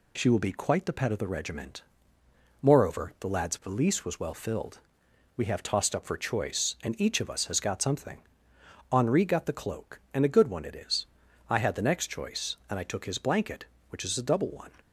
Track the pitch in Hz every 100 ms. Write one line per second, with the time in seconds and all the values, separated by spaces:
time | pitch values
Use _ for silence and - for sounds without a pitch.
0 | _ - 127 113 98 - - 165 - -
1 | 127 104 95 92 76 76 - - _ _
2 | _ _ _ _ _ _ 135 143 90 -
3 | 85 - 95 95 85 - 95 101 180 -
4 | 90 - 82 80 - 110 - - _ _
5 | _ _ _ - 104 95 - 104 - 87
6 | - 85 - 110 73 - - - - -
7 | 208 - 95 - - - 104 92 135 147
8 | - 73 _ _ _ _ - - - 127
9 | 117 143 196 170 - 147 104 80 - -
10 | _ 135 139 220 160 87 73 - - -
11 | - _ _ _ - 113 110 - 107 107
12 | - - 67 - - - - 98 87 101
13 | - 92 131 190 214 - - _ _ -
14 | 90 110 123 180 147 - - - _